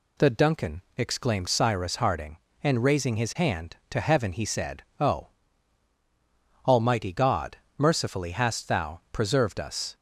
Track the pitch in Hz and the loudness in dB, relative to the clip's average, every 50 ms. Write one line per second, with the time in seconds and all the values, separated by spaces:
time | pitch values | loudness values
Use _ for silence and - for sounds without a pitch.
0 | _ _ _ _ 151 139 117 - 151 151 160 - - 90 76 87 _ _ _ - | _ _ _ _ 2 2 4 4 2 2 2 -2 -4 -6 -6 -10 _ _ _ -6
1 | 120 - - - - 127 110 98 90 - - - 131 117 104 92 90 87 - - | -4 -4 -4 -2 0 0 0 0 -2 -2 0 2 2 2 2 0 -2 -4 -2 0
2 | 123 104 87 78 76 76 76 _ _ _ _ _ - 147 131 117 117 139 147 143 | 0 0 0 0 -6 -12 -14 _ _ _ _ _ -2 0 0 2 2 2 2 2
3 | - 135 110 110 117 104 - - 180 143 98 80 82 85 - _ _ _ - 113 | 0 -2 0 0 -2 -4 -2 -2 0 0 -2 -4 -8 -12 -16 _ _ _ -6 -4
4 | - - 160 147 117 95 85 - 107 - - - 85 69 69 - - _ _ _ | 2 2 2 2 2 -2 -4 -4 -4 -4 -4 -4 -4 -6 -8 -12 -18 _ _ _
5 | 147 131 92 - - _ _ _ _ _ _ _ _ _ _ _ _ _ _ _ | 0 0 0 -2 -6 _ _ _ _ _ _ _ _ _ _ _ _ _ _ _
6 | _ _ _ _ _ _ _ _ _ _ _ _ _ 131 127 117 113 123 123 113 | _ _ _ _ _ _ _ _ _ _ _ _ _ 4 6 6 6 4 2 2
7 | - 101 87 - 131 135 117 80 67 - - - _ _ _ - 135 160 165 - | 0 -4 0 2 2 2 2 0 -2 -6 -12 -18 _ _ _ 2 2 2 2 2
8 | - 107 - 98 87 85 87 104 123 117 - - - - 120 95 82 73 82 - | -2 -4 -6 -6 -6 -6 -2 -2 -2 -2 -2 -4 -4 -2 -2 -2 -2 -4 -10 -14
9 | _ _ - - 110 95 143 135 120 98 - - 76 69 - - - - - _ | _ _ -4 -4 -2 2 2 2 2 0 -2 -8 -10 -8 -8 -8 -8 -8 -10 _